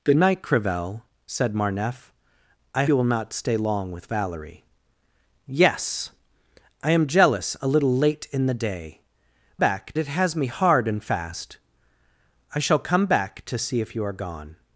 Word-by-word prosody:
"Good 145 Hz, 0 st, +5 dB
night, 185 Hz, +2 st, +4 dB
Crevel," 100 Hz, +1 st, -1 dB, 0.2 s
said 120 Hz, -5 st, -1 dB
Marneffe. 105 Hz, +4 st, -3 dB, 0.6 s
"I 135 Hz, +1 st, +2 dB
you 150 Hz, -, +5 dB
will 125 Hz, -, +3 dB
not 120 Hz, -3 st, -1 dB
stay 115 Hz, -2 st, -1 dB
long 105 Hz, -4 st, -2 dB
with 85 Hz, 0 st, -12 dB
Valerie. 90 Hz, -8 st, -6 dB, 0.8 s
Yes! -, -, +2 dB, 0.7 s
I 155 Hz, +3 st, +2 dB
am 160 Hz, -3 st, +4 dB
jealous 190 Hz, +6 st, +4 dB
a 135 Hz, -, -4 dB
little 135 Hz, -2 st, +3 dB
late 150 Hz, +2 st, +1 dB
in 135 Hz, -1 st, 0 dB
the 130 Hz, -, +1 dB
day, 95 Hz, -, -6 dB, 0.6 s
back 95 Hz, +8 st, 0 dB
it 160 Hz, -2 st, -1 dB
has 175 Hz, +3 st, 0 dB
me 150 Hz, -5 st, -1 dB
hard 140 Hz, -, +3 dB
and 105 Hz, 0 st, -3 dB
fast. 85 Hz, -4 st, -5 dB, 1.0 s
I -, -, 0 dB
shall 150 Hz, 0 st, +3 dB
come 180 Hz, +3 st, +2 dB
back 100 Hz, -, 0 dB
to 120 Hz, -, -4 dB
see 120 Hz, 0 st, -1 dB
if 110 Hz, -, -8 dB
you 110 Hz, -2 st, -3 dB
are 100 Hz, -1 st, -4 dB
gone." 80 Hz, -4 st, -10 dB
120 Hz, 165 wpm, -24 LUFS, 100-145 Hz, 1.0 s, Good